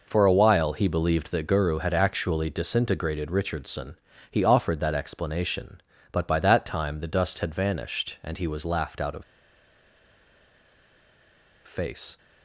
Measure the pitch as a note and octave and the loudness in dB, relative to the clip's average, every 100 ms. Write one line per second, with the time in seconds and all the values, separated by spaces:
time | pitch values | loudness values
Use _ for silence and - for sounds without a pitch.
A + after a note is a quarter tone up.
0 | _ G#2+ G2 F#2 G#2+ F#2 D#2 - F#2+ E2 | _ 4 6 6 6 4 2 0 0 2
1 | E2 E2 - E2 D#2 G2+ F#2 D#2 F2 E2+ | 2 0 0 -6 0 2 2 0 0 2
2 | G2 - - D#2+ D#2+ E2 E2+ A#2 A#2 F2+ | 0 0 -2 -2 -2 -2 -2 0 0 0
3 | D#2+ D2+ D2 F#2 - D2 - - C2 E2+ | -2 -4 -2 -2 -2 -6 -6 -8 -10 -14
4 | _ - - G#2+ G2 A#2+ - D#2 D#2 D2 | _ -20 -4 2 6 4 4 -2 0 -2
5 | - - D#2 D#2+ F2+ - - - _ _ | -4 -6 -4 -2 -2 -4 -10 -18 _ _
6 | _ F2+ - E2 F#2 A#2 - - D2 D2+ | _ -4 0 2 6 4 2 -4 -4 -4
7 | D#2+ F#2 G2 - E2+ D#2+ G2 E2+ A#1 - | -2 0 0 -2 -4 -2 -2 -2 -6 -8
8 | - - E2 E2 E2+ D2+ E2 E2+ D2+ - | -8 -8 -10 -4 -4 -4 -2 -2 -4 -4
9 | D2 D2 - _ _ _ _ _ _ _ | -6 -6 -16 _ _ _ _ _ _ _
10 | _ _ _ _ _ _ _ _ _ _ | _ _ _ _ _ _ _ _ _ _
11 | _ _ _ _ _ _ - - D#2+ - | _ _ _ _ _ _ -12 -6 -6 -4
12 | - - _ _ | -10 -10 _ _